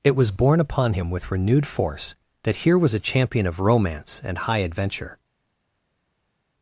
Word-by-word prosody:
It 140 Hz, -1 st, +5 dB
was 130 Hz, -5 st, +3 dB
borne 130 Hz, -, +4 dB
upon 130 Hz, -, 0 dB
him 90 Hz, -2 st, -4 dB
with 90 Hz, -1 st, -7 dB
renewed 110 Hz, +10 st, +2 dB
force -, -, -4 dB, 0.3 s
that 110 Hz, -, -2 dB
here 175 Hz, +2 st, +5 dB
was 150 Hz, -10 st, +3 dB
a 105 Hz, -, -2 dB
champion 125 Hz, -2 st, +1 dB
of 90 Hz, 0 st, -4 dB
romance 95 Hz, -7 st, +1 dB
and 90 Hz, -2 st, -6 dB
high 115 Hz, +3 st, -1 dB
adventure. 95 Hz, +2 st, -5 dB
110 Hz, 165 wpm, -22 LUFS, 95-130 Hz, 0.3 s, It